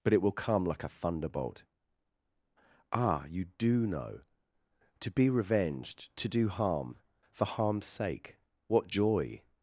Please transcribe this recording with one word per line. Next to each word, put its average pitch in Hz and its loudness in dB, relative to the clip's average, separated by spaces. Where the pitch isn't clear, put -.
But 110 4
it 98 6
will 98 2
come 101 0
like 85 -4
a 80 -6
thunderbolt.... 73 -4
Ah, 85 0
you 85 -6
do 117 2
know!... 62 -6
To 113 -6
be 131 4
revenged.... 95 0
To - -4
do 113 2
harm... 78 0
for - 0
harm's 104 -2
sake... - -4
what 107 2
joy! 90 0